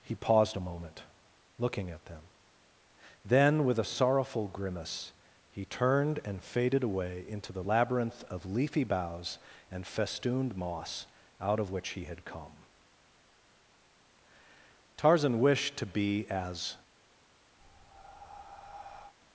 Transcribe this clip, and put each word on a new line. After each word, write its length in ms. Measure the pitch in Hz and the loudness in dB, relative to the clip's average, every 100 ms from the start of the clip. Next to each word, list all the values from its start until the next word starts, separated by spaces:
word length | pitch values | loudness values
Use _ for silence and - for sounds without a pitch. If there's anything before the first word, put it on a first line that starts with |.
He 140 | - | -8
paused 420 | 113 - 110 104 98 | -6 4 4 4 0
a 40 | |
moment, 420 | 90 85 85 - - - _ _ _ - | -6 -8 -10 -14 -20 -20 _ _ _ -4
looking 320 | 123 - 92 | -2 -2 -6
at 160 | 80 | -10
them; 180 | - 82 82 _ _ _ _ _ _ _ - - | -14 -16 -18 _ _ _ _ _ _ _ -20 -20
then, 420 | 98 131 143 156 | 4 8 8 6
with 120 | 135 113 | 4 2
a 60 | |
sorrowful 640 | 104 - 127 135 - 117 101 | 0 2 4 4 2 -2 -4
grimace, 680 | 95 98 90 82 - - - - _ _ | -4 -4 -4 -8 -10 -12 -18 -20 _ _
he 140 | - | -12
turned 540 | 98 - 127 139 147 156 | -10 0 2 4 2 -2
and 160 | 110 98 | -4 -8
faded 420 | - 123 123 135 | -2 0 2 2
away 400 | 127 95 90 90 90 | 2 0 -2 -6 -6
into 260 | 104 - | -8 -6
the 100 | 92 | -6
labyrinth 640 | 90 113 120 123 117 - - | 2 4 4 2 -2 -6 -10
of 200 | 92 92 | -8 -4
leafy 380 | 104 147 147 | -2 0 0
boughs 560 | 120 95 87 85 87 - - - - | 0 0 -2 -6 -10 -12 -18 -20 -12
and 160 | 92 90 | -10 -6
festooned 680 | - 104 - 123 127 131 95 | -4 -4 -2 -2 -2 -2 -4
moss 520 | 90 85 - - - - _ _ | -6 -6 -8 -12 -14 -20 _ _
out 200 | 95 107 | -2 0
of 120 | 98 | 0
which 200 | 95 - | -4 -6
he 160 | 95 | -10
had 200 | 80 85 | -10 -12
come. 400 | - 85 78 78 - _ _ _ _ _ _ _ _ _ _ _ _ _ _ _ _ - - - - - _ - | -12 -14 -14 -20 -20 _ _ _ _ _ _ _ _ _ _ _ _ _ _ _ _ -20 -20 -20 -20 -20 _ 2
Tarzan 420 | 147 170 143 117 | 6 6 4 4
wished 380 | 139 131 - - | 4 4 0 -6
to 80 | |
be 420 | 104 104 101 101 104 | -4 0 0 0 -2
as 500 | 95 90 87 - - _ _ _ _ _ _ _ _ - - - - - - - - - - - 831 807 - 807 _ _ | -4 -4 -6 -8 -10 _ _ _ _ _ _ _ _ -20 -20 -20 -20 -20 -20 -20 -18 -18 -20 -18 -18 -18 -18 -20 _ _